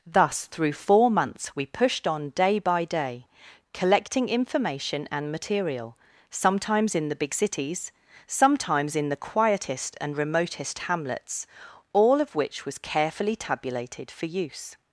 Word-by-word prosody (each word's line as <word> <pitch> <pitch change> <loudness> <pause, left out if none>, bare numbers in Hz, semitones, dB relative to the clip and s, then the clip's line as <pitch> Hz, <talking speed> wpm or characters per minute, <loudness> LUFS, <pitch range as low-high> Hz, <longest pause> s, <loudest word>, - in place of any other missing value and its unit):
Thus, 170 -2 +3
through 155 -3 -1
four 210 +9 +6
months 220 - -1
we 140 -1 -3
pushed 250 - +1
on 150 -2 -2
day 185 +8 +3
by 175 -4 +1
day 135 -8 -4 0.4
collecting 205 +6 +2
information 230 - -1
and 150 +1 -4
material, 155 - -3 0.3
sometimes 210 +2 +2
in 155 -3 0
the 150 - -3
big 145 -1 -3
cities, 175 -4 -2 0.3
sometimes 160 - +3
in 145 -1 0
the 145 - -4
quietest 205 - 0
and 145 0 -5
remotest 155 -1 -1
hamlets, 165 -7 -3 0.5
all 235 +9 +6
of 295 - -3
which - - -3
was 140 0 -7
carefully 160 +8 -1
tabulated 125 - -6
for - - -8
use. 165 -3 -6
170 Hz, 135 wpm, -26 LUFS, 145-205 Hz, 0.5 s, four